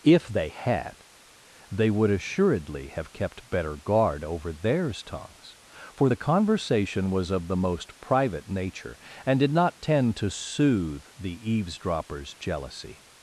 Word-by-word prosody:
If 165 Hz, +2 st, +8 dB
they 110 Hz, -, -1 dB
had, -, -, -3 dB, 0.7 s
they 110 Hz, +2 st, +3 dB
would 105 Hz, 0 st, +4 dB
assuredly 90 Hz, -, +1 dB
have -, -, -9 dB
kept -, -, -7 dB
better 80 Hz, -5 st, -2 dB
guard 100 Hz, -2 st, +2 dB
over 85 Hz, +2 st, -6 dB
theirs 110 Hz, -, -1 dB
tongues, -, -, -14 dB, 0.4 s
for 140 Hz, -, +5 dB
the 125 Hz, -, +3 dB
conversation 145 Hz, -, +2 dB
was 95 Hz, 0 st, -1 dB
of 90 Hz, -2 st, -1 dB
the 95 Hz, -, -1 dB
most 90 Hz, -4 st, -2 dB
private 130 Hz, -1 st, +1 dB
nature, 95 Hz, -1 st, -6 dB, 0.3 s
and 130 Hz, 0 st, +4 dB
did 145 Hz, +1 st, +4 dB
not 175 Hz, +1 st, +3 dB
tend 140 Hz, -8 st, +3 dB
to 100 Hz, -3 st, -2 dB
soothe 95 Hz, -, +1 dB
the 95 Hz, +4 st, -6 dB
eavesdropper's 75 Hz, -7 st, -3 dB
jealousy. -, -, -8 dB
100 Hz, 140 wpm, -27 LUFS, 85-130 Hz, 0.7 s, If